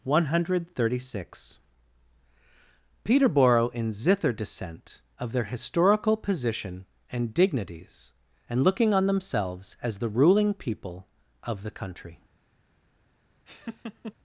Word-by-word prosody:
One 155 +5 +3
hundred 170 +3 -1
thirty 125 - -2
six - - -10 1.4
PETERBOROUGH 140 - +5
IN 115 -2 -4
Zither 150 - +2
descent, 95 -6 -7
of 120 0 -6
their 125 -2 +1
historical 180 - +2
position 115 - -4 0.3
and 120 -3 -3
dignities, 90 - -1 0.3
and 125 +2 0
looking 205 +5 +3
on 190 0 +3
themselves 105 - -2
as 115 -4 -3
the 115 +3 -3
ruling 185 - +5
people 95 - -8 0.3
of 105 -4 -6
the 110 - -7
country. 85 -3 -11
125 Hz, 105 wpm, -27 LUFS, -, 1.4 s, PETERBOROUGH